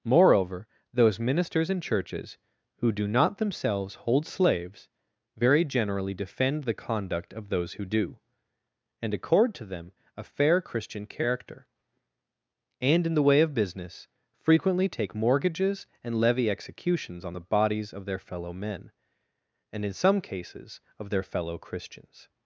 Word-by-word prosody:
Moreover, 105 - +5 0.2
those 115 -4 +4
ministers 160 +7 +1
and 190 -2 0
churches 110 - -4 0.4
who 120 - +2
do 105 -1 -2
not 125 - +3
themselves 105 - -2
hold 135 +6 +1
slaves, 95 - 0 0.5
very 130 +8 +5
generally 100 - -1
defend 130 +10 -2
the 115 -4 -1
conduct 100 -6 -4
of 105 0 -11
those 85 -3 -2
who 100 - -7
do, 105 +2 -1 0.8
and 110 -2 -3
accord 210 - +3
to 110 - -10
them 90 -3 -10 0.3
a - - -8
fair 160 +6 +3
Christian 110 - -7
character, 125 +3 -4 1.1
and 160 +7 +4
in 165 0 0
the 150 - +4
way 140 +1 +7
of 160 -2 +2
business 95 -6 -4 0.2
frequently 185 +4 +3
take 105 - -4
mortgages 165 - +1 0.2
and 115 -1 -3
levy 120 0 +3
executions 100 - -4
on 90 0 -7
the 90 - -8
bodies 105 +3 0
of 100 0 -11
their 95 -2 -4
fellow 85 -2 -9
men, 100 +1 -8 0.8
and 105 -1 -5
in 100 - -3
some 195 - +4
cases 90 - -10 0.2
of 105 -2 -10
their 95 -2 +1
fellow 85 -3 -5
Christians. - - -12
110 Hz, 145 wpm, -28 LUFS, 95-150 Hz, 1.1 s, way